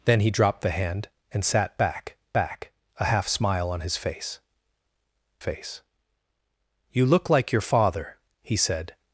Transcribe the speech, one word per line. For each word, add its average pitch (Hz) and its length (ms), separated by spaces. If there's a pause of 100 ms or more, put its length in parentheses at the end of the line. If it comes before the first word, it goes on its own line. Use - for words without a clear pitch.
Then 117 160
he 107 100
dropped 104 300
the 92 100
hand 92 380 (220)
and 101 140
sat - 320
back - 380 (180)
back, - 380 (280)
a - 80
half 101 220
smile 92 420
on 87 120
his 87 160
face - 420 (1000)
face. - 440 (1080)
"You 127 140
look 175 240
like 139 220
your 107 100
father," 92 560 (240)
he - 140
said. 85 380 (200)